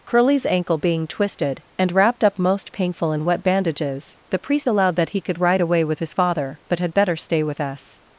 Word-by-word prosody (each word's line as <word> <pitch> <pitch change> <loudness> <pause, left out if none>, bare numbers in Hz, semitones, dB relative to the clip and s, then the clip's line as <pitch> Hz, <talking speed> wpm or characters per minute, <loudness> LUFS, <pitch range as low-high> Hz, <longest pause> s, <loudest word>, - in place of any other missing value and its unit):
Curly's 255 +3 +3
ankle 180 -2 +1
being 165 0 -1
twisted, 175 -8 -3
and 185 -1 +1
wrapped 210 +6 +3
up 200 -2 +4
most 185 +2 0
painful 180 -7 -2
in 155 0 -3
wet 175 0 0
bandages, 155 -7 -1
the 185 - -1
priest 285 +4 0
allowed 195 -7 +2
that 170 -2 +1
he 200 - -2
could 180 -1 -5
ride 180 +1 +3
away 170 -1 +2
with 155 -1 -2
his 165 -1 -3
father, 160 -6 -1
but 175 - 0
had 175 -2 -2
better 200 -4 +2
stay 160 -1 0
with 150 -1 -4
us. 140 -1 -7
175 Hz, 215 wpm, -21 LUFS, 160-195 Hz, -, up